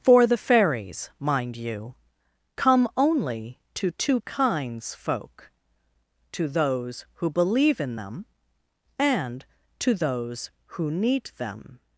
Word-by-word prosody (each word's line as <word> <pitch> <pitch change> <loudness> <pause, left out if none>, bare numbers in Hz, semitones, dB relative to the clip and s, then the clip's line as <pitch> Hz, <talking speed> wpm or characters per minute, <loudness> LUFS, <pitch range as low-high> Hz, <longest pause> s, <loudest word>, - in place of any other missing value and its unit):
For 245 -1 +9
the 240 0 +3
fairies, 155 - +2
mind 135 -4 -1
you, 115 0 -7 0.6
come 255 -2 +5
only 130 - 0 0.2
to 185 -3 -1
two 250 - +1
kinds 145 - -2
folk, - - -6 0.8
to 165 - -2
those 130 -5 -2
who 170 - -2
believe 220 - +3
in 125 -5 -4
them 110 - -10 0.7
and 170 - 0 0.3
to 245 - +3
those 125 - -4 0.2
who 160 -3 -4
need 235 - 0
them. 125 +2 -10
155 Hz, 115 wpm, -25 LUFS, -, 0.8 s, For